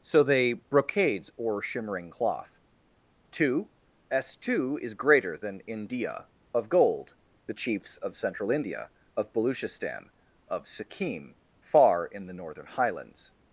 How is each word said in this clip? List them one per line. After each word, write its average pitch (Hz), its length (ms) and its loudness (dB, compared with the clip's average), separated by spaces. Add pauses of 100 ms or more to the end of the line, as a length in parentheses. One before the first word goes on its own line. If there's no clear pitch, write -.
So 151 220 4
they 131 300 4
brocades 139 840 0
or 107 240 -2
shimmering 101 500 -6
cloth 85 500 -4 (720)
two 151 380 0 (380)
S - 280 -2
two 151 440 -2
is 110 140 -8
greater 113 420 4
than 98 300 -8
INDIA 107 640 -6 (260)
of 110 140 0
gold, 95 460 2 (320)
the 113 60 -8
chiefs - 440 -4
of 98 200 -8
Central 101 320 -4
India, 107 400 -2 (260)
of - 180 -4
Baluchistan, 104 760 -2 (400)
of 90 180 -6
Sikkim, 95 680 -8 (240)
far 98 480 6
in 101 200 -12
the 90 60 -12
northern 78 340 -12
highlands. 85 680 -4 (200)